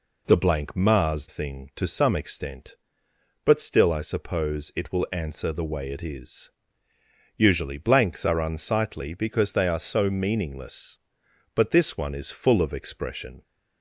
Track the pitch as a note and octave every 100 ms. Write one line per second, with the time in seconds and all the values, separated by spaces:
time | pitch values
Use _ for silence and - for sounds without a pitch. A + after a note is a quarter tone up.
0 | _ _ - F#2 F2+ D#2 D2 F2+ G2+ G#2+
1 | D#2+ D#2 - - D2 C2+ C2+ - F2+ -
2 | C#3+ E2+ - - C#2+ C2+ - - _ _
3 | _ _ _ _ - D3 - A2+ F#2 D#2
4 | D2+ F2 - F2 D2+ D2+ - - E2 F#2
5 | F2 F2+ D#2+ - E2+ D#2 D#2 D2 C2+ C#2
6 | E2+ C2+ B1 - - _ _ _ _ _
7 | _ _ _ - G#2+ E2 C#2+ C#2+ A2 C3
8 | G2 - - E2 D#2+ D#2+ - A2 A2 -
9 | C#2+ F2 A2 - G#2 - F2+ E2 - A2+
10 | G2+ F#2+ F#2+ A2+ D#2+ C2+ B1+ - - -
11 | _ _ _ _ _ - G#2+ E3+ E3 -
12 | D2 C#2 C#2+ - C3+ A2 D2+ C#2+ - -
13 | B1+ - - B1 _ _ _ _